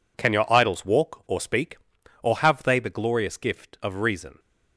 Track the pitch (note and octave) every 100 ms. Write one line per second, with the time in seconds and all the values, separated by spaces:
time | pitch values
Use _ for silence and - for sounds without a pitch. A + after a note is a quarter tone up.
0 | _ - B2 G#2 A2 A#2 A2+ F2 F2+ A#2+
1 | D#3+ - - F#2 - A2 E3 - _ _
2 | - _ A#2+ A2+ D#3 C#3+ - B2+ A2 G#2+
3 | A2+ A#2+ G2 - A#2 - - - G#2 F#2+
4 | A2+ F#2 D#2 - _ _ _